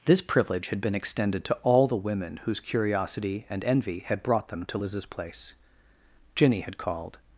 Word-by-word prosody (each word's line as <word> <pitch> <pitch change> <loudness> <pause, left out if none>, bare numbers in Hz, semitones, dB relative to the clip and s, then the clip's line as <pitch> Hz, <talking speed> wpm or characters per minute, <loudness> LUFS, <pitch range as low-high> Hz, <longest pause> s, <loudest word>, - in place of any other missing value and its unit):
This 175 +3 +8
privilege 95 - +1
had 105 -3 -3
been 100 -2 0
extended 100 0 -1
to - - 0
all 125 +2 +7
the 125 - -1
women 100 -5 -4
whose 110 -3 -1
curiosity 105 -1 -1
and 95 -1 -5
envy 125 -8 +1
had 105 0 -4
brought 115 -3 +1
them 85 +1 -8
to 105 - -4
Liz's 100 -1 -4
place. - - -1 0.8
Jinny - - +5
had - - -10
called - - -6
105 Hz, 180 wpm, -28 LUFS, 95-115 Hz, 0.8 s, This